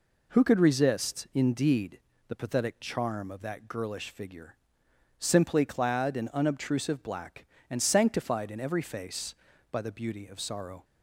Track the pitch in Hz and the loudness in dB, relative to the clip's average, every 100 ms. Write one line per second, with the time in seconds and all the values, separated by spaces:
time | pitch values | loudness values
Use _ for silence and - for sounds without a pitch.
0 | _ _ _ 233 254 208 165 131 139 113 | _ _ _ 4 6 8 6 6 2 2
1 | - - - 135 127 120 147 123 92 - | -4 -8 -4 2 2 4 2 2 0 -12
2 | _ _ _ 117 113 131 113 _ - - | _ _ _ -8 -2 -2 -2 _ -8 -4
3 | 117 107 95 95 107 104 110 117 113 101 | -4 -4 -8 -10 -10 -10 -10 -6 -6 -6
4 | - - 98 87 78 _ _ _ _ _ | -10 -12 -14 -14 -18 _ _ _ _ _
5 | _ _ - 175 170 156 139 - 123 123 | _ _ 4 4 6 2 0 0 0 0
6 | 135 131 117 143 147 143 - 143 - 143 | -2 -4 -4 0 0 -2 -2 -2 -2 -6
7 | - 92 85 - _ _ _ 123 - 196 | -6 -8 -10 -18 _ _ _ -2 2 4
8 | 226 - - 117 104 107 135 175 139 104 | 4 0 -2 -4 -4 -8 -4 -4 -4 -10
9 | 92 - - - _ _ _ 120 110 110 | -10 -10 -10 -12 _ _ _ -6 -6 -6
10 | 113 104 101 95 - 101 90 92 _ _ | -6 -6 -12 -10 -8 -8 -8 -12 _ _